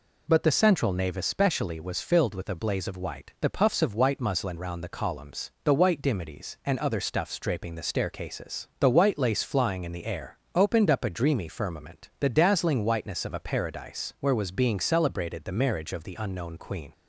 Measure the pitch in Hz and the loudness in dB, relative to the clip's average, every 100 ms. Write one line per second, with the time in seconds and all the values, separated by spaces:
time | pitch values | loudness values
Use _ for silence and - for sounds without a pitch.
0 | _ _ - 160 156 - 220 185 104 92 | _ _ 2 4 4 4 4 6 2 2
1 | 92 90 - - 196 - 92 80 82 90 | 0 -2 -4 2 2 2 -2 -2 -4 -6
2 | - 170 120 95 92 87 110 98 90 92 | 2 4 4 0 -4 -2 0 0 -2 -4
3 | 90 71 - _ 143 - 208 - 139 104 | -6 -6 -14 _ -2 2 2 4 0 4
4 | 131 139 117 92 95 85 90 87 85 - | 2 2 -2 -2 -4 -4 -6 -6 -6 -2
5 | 101 73 71 - - _ - 139 180 165 | -2 -2 -10 -12 -12 _ 0 4 4 2
6 | 139 101 80 73 - - - 135 143 107 | 0 -2 -4 -10 -14 -8 -4 -2 0 -2
7 | - - 82 - - 87 87 82 - 135 | -2 -4 -4 -4 -2 -2 -4 -6 -4 -2
8 | 92 - 82 - - - - _ 131 127 | -4 -4 -10 -10 -10 -12 -12 _ 4 6
9 | 202 - 123 104 - 139 120 95 87 87 | 4 2 0 0 -2 0 0 -2 -4 -6
10 | 110 87 69 - _ 170 202 226 190 139 | -6 -6 -8 -16 _ 0 4 4 4 2
11 | 113 85 139 127 82 - 101 80 80 - | 0 2 2 2 -2 -4 -4 -4 -10 -16
12 | - _ 143 117 180 202 170 135 104 113 | -20 _ 2 4 4 4 2 2 2 0
13 | - 90 - 85 - 123 85 78 67 - | -2 -6 -4 -6 -2 -2 -2 -6 -10 -10
14 | - _ 139 120 92 95 123 101 - 165 | -12 _ 0 0 0 0 0 2 0 2
15 | 160 90 85 82 - 98 135 87 78 87 | 2 0 -4 -4 -4 0 2 0 -4 -6
16 | 80 87 104 92 85 82 - 92 71 _ | -8 -6 -4 -4 -6 -8 -6 -6 -6 _